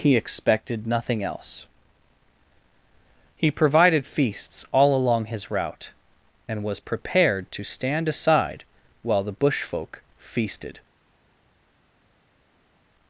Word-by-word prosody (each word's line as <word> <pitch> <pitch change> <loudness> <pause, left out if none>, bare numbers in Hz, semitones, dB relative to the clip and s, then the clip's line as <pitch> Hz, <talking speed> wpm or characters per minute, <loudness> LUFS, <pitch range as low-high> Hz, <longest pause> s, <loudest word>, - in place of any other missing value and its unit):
He 140 -4 +5
expected 110 0 0
nothing 115 -1 -1
else. 100 - -5 1.7
He 155 - +2
provided 155 +1 +5
feasts 125 -7 -3
all 140 +1 +6
along 120 -4 +2
his 110 -2 -7
route, - - -4 0.6
and 110 -2 -5
was 105 -1 -4
prepared 115 - +1
to 100 - -7
stand 150 +9 -2
aside 155 0 +2 0.4
while 100 - +1
the 105 0 -8
bush 145 0 +2
folk - - -8 0.2
feasted. 110 -5 -5
120 Hz, 100 wpm, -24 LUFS, 110-145 Hz, 1.7 s, all